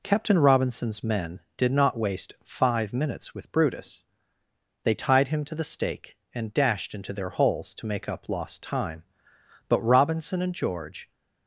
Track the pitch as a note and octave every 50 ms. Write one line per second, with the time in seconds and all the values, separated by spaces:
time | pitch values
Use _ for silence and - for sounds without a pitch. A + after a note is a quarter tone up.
0 | - - G3+ G#3+ _ - G3+ F3 C#3+ C#3 C3+ C3 C3 B2+ A#2 - B2 A2+ G#2 -
1 | - A2 A2 G2 E2+ E2 F2 F#2 _ _ _ - B2+ B2 C3+ C#3+ C#3 C3+ - A#2
2 | A2 G2+ F#2+ F#2 - - - _ _ - - - C3 B2 A#2+ A2+ A2 G2+ A#2 B2+
3 | D3+ D3 F#2+ D2 - - - G#2 - _ - D#3+ E3 - F#2 - - - - -
4 | _ _ _ _ _ _ _ _ _ _ _ _ _ _ _ _ _ A2+ A2 -
5 | - - C3 C3 C#3 B2 D#3 D3+ D3 - D#3 D#3 D#3+ - - - A2 F2+ D2+ -
6 | - - - _ _ _ _ A#2+ A2+ A2 - C#3+ C#3 B2 G#2+ G2 - - - G2+
7 | F#2+ - B2 G#2 F#2+ F#2 - - C#3+ A#2+ F2 D#2 - - - - - A2 G#2 G2
8 | - - F#2 - - - G2+ F2+ - - - - - - - - G#2+ E2 D#2+ D#2+
9 | - _ _ _ _ _ _ _ _ _ - - _ _ A#2+ G2 G#2 A2+ B2 B2+
10 | C#3+ D#3 D#3+ E3 D#3 - F#3 F3 F3+ F3+ E3+ - C#3+ G#2 F2+ E2+ D#2 D#2+ E2+ -
11 | - _ _ _ _ _ _ _ _